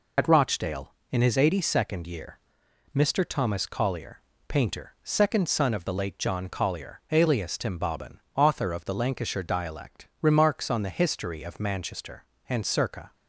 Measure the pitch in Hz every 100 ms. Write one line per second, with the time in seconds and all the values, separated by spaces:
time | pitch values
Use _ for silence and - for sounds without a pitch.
0 | _ - 135 160 135 - 85 76 - _
1 | _ 123 123 113 151 196 - 127 104 92
2 | 87 85 - - _ _ _ _ _ 135
3 | 147 - - - 120 101 - - 104 87
4 | - - _ _ _ 147 113 - - _
5 | - - 208 214 175 - 135 107 87 92
6 | 98 - - 92 92 - 104 87 64 -
7 | _ 156 165 127 87 - 110 87 87 80
8 | - - _ - 151 - 98 85 - 98
9 | 123 131 117 98 85 90 85 78 - _
10 | - _ 156 151 156 - - 117 98 -
11 | 170 - 92 78 87 - 104 95 - -
12 | - - _ _ _ 123 101 - 123 -
13 | - _